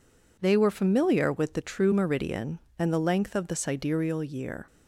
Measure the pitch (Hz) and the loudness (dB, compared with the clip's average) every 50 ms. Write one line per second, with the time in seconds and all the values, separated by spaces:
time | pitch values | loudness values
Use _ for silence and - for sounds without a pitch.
0 | _ _ _ _ _ _ _ _ 185 185 202 214 214 208 208 - 196 185 196 247 | _ _ _ _ _ _ _ _ 2 2 4 4 4 2 2 2 2 4 4 4
1 | 320 370 269 160 143 147 147 - 156 151 - 160 - - - - 190 196 196 196 | 4 4 4 4 2 2 2 0 -2 -2 -2 -8 -8 -8 -2 0 2 2 4 2
2 | 190 160 147 135 143 156 - 98 113 143 165 165 _ _ _ - 170 165 160 160 | 2 0 0 -2 -2 -4 -4 -6 -6 -6 -8 -10 _ _ _ -2 0 0 2 2
3 | 160 175 180 190 202 - - 202 180 - 170 - - - 139 139 - 147 156 160 | 2 2 2 2 0 -2 -4 -6 -4 -4 -6 -6 -4 -4 -4 -4 -2 -2 -2 0
4 | 160 160 160 160 156 139 151 131 127 - - - - _ _ _ _ | -2 -2 -2 -4 -6 -6 -8 -8 -8 -8 -10 -12 -14 _ _ _ _